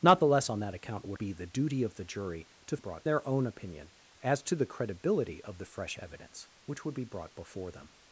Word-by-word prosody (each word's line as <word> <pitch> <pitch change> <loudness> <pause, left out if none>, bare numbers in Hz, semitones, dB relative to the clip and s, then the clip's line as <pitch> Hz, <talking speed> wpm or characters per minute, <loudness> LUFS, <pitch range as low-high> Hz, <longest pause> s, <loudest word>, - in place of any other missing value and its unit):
Not 180 +1 +12
the 155 - +8
less 140 -2 +7
on 110 -2 0
that 100 -2 -3
account 100 +3 -7
would 100 0 -7
be 100 -2 -3
the 90 -2 -9
duty 135 - +1
of 115 - 0
the 95 - -8
jury 85 -3 -6 0.2
to - - -1
brought - - -7
their 150 -2 +3
own 135 -1 +4
opinion 85 -8 -9 0.3
as 140 0 +4
to 180 - +2
the 135 -5 +3
credibility 100 -8 0
of - - -11
the - - -9
fresh - - -6
evidence - - -12 0.2
which 145 0 -6
would 155 -2 -3
be 130 - -3
brought 100 -8 -10
before 95 -2 -9
them. - - -16
110 Hz, 235 wpm, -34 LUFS, 95-140 Hz, 0.3 s, Not